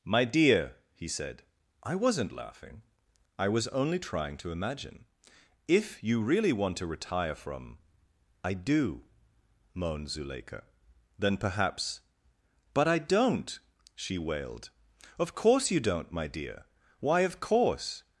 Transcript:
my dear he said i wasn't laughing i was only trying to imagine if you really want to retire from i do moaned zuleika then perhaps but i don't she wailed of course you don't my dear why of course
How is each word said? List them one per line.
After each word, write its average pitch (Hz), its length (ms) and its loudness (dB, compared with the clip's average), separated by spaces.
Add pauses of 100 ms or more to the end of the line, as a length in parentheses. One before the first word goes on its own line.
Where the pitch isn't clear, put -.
my 113 220 4
dear 117 500 6 (200)
he 85 120 -10
said 67 360 -8 (400)
i 160 120 -4
wasn't 190 360 0
laughing - 500 -12 (560)
i 98 120 2
was 113 180 2
only 147 320 0
trying 76 380 -4
to 87 140 -8
imagine 101 540 -8 (640)
if 208 360 2
you 113 180 2
really 170 300 4
want 98 260 0
to 90 100 -4
retire 80 480 -2
from 64 420 -10 (680)
i 95 100 -2
do 98 500 0 (720)
moaned 78 360 -4
zuleika 69 540 -8 (560)
then 101 180 2
perhaps 98 640 -2 (720)
but 151 140 4
i 165 120 2
don't 180 600 2 (360)
she - 220 -6
wailed 71 540 -6 (480)
of 170 160 -2
course 254 340 4
you 180 100 2
don't 92 320 0
my 80 160 -2
dear 69 380 -8 (340)
why 165 220 2
of 185 180 0
course - 640 0 (160)